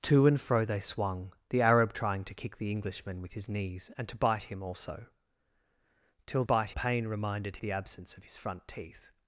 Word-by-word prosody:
To 140 -3 +8
and 145 -2 +7
fro 115 -4 +3
they 105 -2 -1
swung, 95 -2 -2
the 125 - +3
Arab 115 -1 +7
trying 100 -3 -1
to - - -11
kick - - -9
the 105 -1 -3
Englishman 100 -3 -5
with 90 - -11
his 105 -3 -7
knees 95 -3 -5
and 120 - -6
to - - -8
bite 110 -2 +3
him 95 0 -9
also, 90 -1 -7 1.2
till 130 - +1
bite 110 -3 +3
pain 120 -2 0
reminded 105 -2 -3
the 105 -2 -4
absence 95 -1 -5
of - - -19
his - - -9
front - - -8
teeth. - - -12
105 Hz, 195 wpm, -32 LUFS, 95-115 Hz, 1.2 s, To